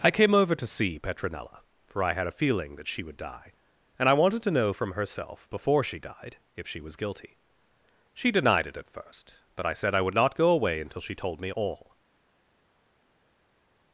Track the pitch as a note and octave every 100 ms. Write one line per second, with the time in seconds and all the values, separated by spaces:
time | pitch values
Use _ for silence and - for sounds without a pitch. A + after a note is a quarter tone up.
0 | - F#3+ G#3+ G3+ F#3 E3 A#2 - G2+ D2+
1 | F#2+ F2 F#2 D#2 A1+ - _ _ _ G2+
2 | F2+ E2+ F2 - D3 G#2 D2 D2 D2+ -
3 | D#2+ D2 D2 B1 - _ _ _ _ -
4 | C3 C#3+ F3+ A3+ G#3+ D3+ G#2 F#2+ G#2 F#2
5 | G2+ - D#2 - - G#2 - D3 - E2+
6 | - - - - _ - - E2 D#2 E2+
7 | G#2 G2 - _ _ _ _ _ _ _
8 | _ - B3 G3 B2+ F2+ D#2 D#2 - -
9 | - - - - _ - E2+ D#2 G#2 F#2+
10 | F#2+ G#2 B2+ - E3+ E3 G#2 D#2+ D2+ F2+
11 | - F#2+ F#2+ D#2+ F#2 F#2+ G2+ D#2 - _
12 | _ _ _ _ _ _ _ _ _ _
13 | _ _ _ _ _ _ _ _ _